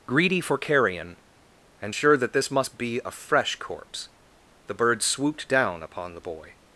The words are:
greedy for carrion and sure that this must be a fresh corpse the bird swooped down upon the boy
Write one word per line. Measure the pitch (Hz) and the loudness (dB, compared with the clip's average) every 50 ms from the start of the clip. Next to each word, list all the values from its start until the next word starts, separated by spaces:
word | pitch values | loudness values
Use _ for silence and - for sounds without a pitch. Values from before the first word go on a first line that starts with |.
| _ | _
greedy | - 120 147 175 185 185 180 | 0 2 2 4 4 2 0
for | - - 151 | 0 0 -2
carrion | 131 - - 151 139 117 98 90 85 80 87 85 - _ _ _ _ _ _ _ _ _ - _ - | -2 0 2 2 4 4 2 0 -4 -10 -12 -14 -18 _ _ _ _ _ _ _ _ _ -20 _ -10
and | - 104 104 | -8 -8 -4
sure | - - 147 151 | 2 4 6 6
that | 131 123 113 | 6 4 0
this | - 139 131 - | 0 0 0 2
must | 139 135 131 - - | 0 0 0 0 -6
be | - 123 120 117 120 - | -8 -6 -4 -4 -4 -6
a | 92 | -8
fresh | - - - - 151 139 113 - - | -12 -12 -4 2 2 2 2 0 -6
corpse | - - - 87 76 - - - - - - _ _ _ _ _ _ - - _ _ _ | -8 -8 -10 -10 -12 -12 -14 -14 -14 -14 -14 _ _ _ _ _ _ -20 -20 _ _ _
the | - 104 | -12 -2
bird | - 117 117 117 110 | 2 2 2 2 2
swooped | - - - - 135 147 151 - - - | 0 -2 0 0 0 -2 -2 -4 -2 2
down | 135 131 127 98 87 82 | 4 4 4 2 -2 -6
upon | 80 - - 95 87 87 85 | -10 -10 -10 -10 -10 -10 -12
the | 85 | -10
boy | - 92 82 78 78 78 - _ _ _ _ | -10 -10 -10 -10 -12 -18 -20 _ _ _ _